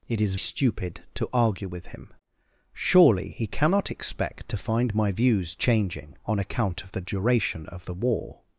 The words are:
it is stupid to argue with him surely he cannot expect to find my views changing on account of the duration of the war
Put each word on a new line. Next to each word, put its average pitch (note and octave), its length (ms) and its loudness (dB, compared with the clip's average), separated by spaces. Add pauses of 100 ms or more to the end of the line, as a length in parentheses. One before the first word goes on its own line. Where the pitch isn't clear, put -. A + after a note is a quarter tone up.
it A2+ 120 -2
is G2+ 160 2
stupid - 640 0 (120)
to - 180 -2
argue A2 360 0
with F2+ 180 -8
him - 280 -12 (580)
surely G#2 640 4
he A2+ 100 -2
cannot F#3 440 2
expect - 580 -4
to G2+ 100 -4
find A2+ 360 0
my G#2 180 2
views G2+ 440 2
changing F#2 600 0 (100)
on G#2 120 0
account G2 460 -2
of - 80 -14
the F#2+ 100 -4
duration G2 680 -2
of - 180 -10
the F2+ 80 -6
war F#2+ 480 -2 (180)